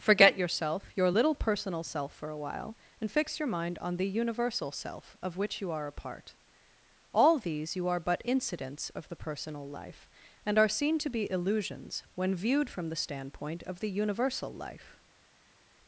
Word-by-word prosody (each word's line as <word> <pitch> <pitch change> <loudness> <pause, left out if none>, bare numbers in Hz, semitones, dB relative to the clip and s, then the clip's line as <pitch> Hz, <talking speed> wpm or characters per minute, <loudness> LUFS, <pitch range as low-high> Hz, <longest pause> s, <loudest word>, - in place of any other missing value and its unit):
Forget 200 -2 +10
yourself 175 -1 -1
your 185 -2 +4
little 240 - +5
personal 200 - -1
self 145 -3 -5
for 155 - -8
a 155 - -7
while, 180 +9 -7 0.2
and 215 - -3
fix 300 0 +1
your 305 -2 -1
mind 170 -4 -2
on 175 0 -3
the 190 +1 +1
Universal 230 - -1
Self - - -9
of 180 -1 -5
which 200 +2 -2
you 190 -4 -4
are 150 -2 -3
a - - -9
part. - - -12 0.8
All 325 0 +8
these 160 - -4
you 180 -1 -2
are 180 0 +1
but 175 +1 0
incidents 175 - -1
of - - -9
the 170 - -7
Personal 150 -2 -7
Life, 145 0 -12 0.4
and 210 +1 +2
are 215 0 +8
seen 290 +9 +2
to 295 - -1
be 225 -4 -2
illusions 190 +3 -2
when 185 +1 +1
viewed 255 +11 +1
from 165 -3 -5
the 165 - -5
standpoint 145 +4 -5
of 180 -1 -8
the 215 - -2
Universal 210 +6 -1
Life. - - -12
185 Hz, 180 wpm, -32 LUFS, 160-220 Hz, 0.8 s, Forget